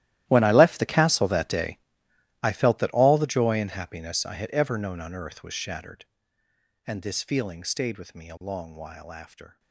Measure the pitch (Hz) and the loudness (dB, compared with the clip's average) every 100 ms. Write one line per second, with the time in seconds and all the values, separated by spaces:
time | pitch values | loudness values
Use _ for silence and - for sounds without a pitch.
0 | _ _ _ 123 107 113 165 - 127 - | _ _ _ 6 8 8 8 6 0 2
1 | 160 - 98 92 - 85 82 82 _ _ | 4 4 2 0 -2 -4 -4 -8 _ _
2 | _ _ _ _ 113 101 127 110 - 120 | _ _ _ _ -4 2 2 2 -2 4
3 | 135 151 151 131 117 110 101 98 87 85 | 4 4 0 0 0 0 -4 -6 -10 -10
4 | 82 - - 90 104 147 143 113 101 87 | -4 -4 -4 -8 -4 -2 -2 -2 -6 -8
5 | 82 90 80 - 85 - - 80 82 - | -10 -10 -12 -14 -12 -10 -8 -10 -12 -20
6 | - _ _ _ _ _ _ _ - 101 | -20 _ _ _ _ _ _ _ -8 -6
7 | 101 - - 139 104 85 87 - 123 101 | -4 -4 -2 -4 -4 -8 -6 -4 -4 -6
8 | 87 85 82 82 95 95 82 78 78 78 | -14 -16 -16 -14 -8 -8 -10 -14 -16 -16
9 | 78 82 80 - - _ _ | -16 -16 -18 -20 -20 _ _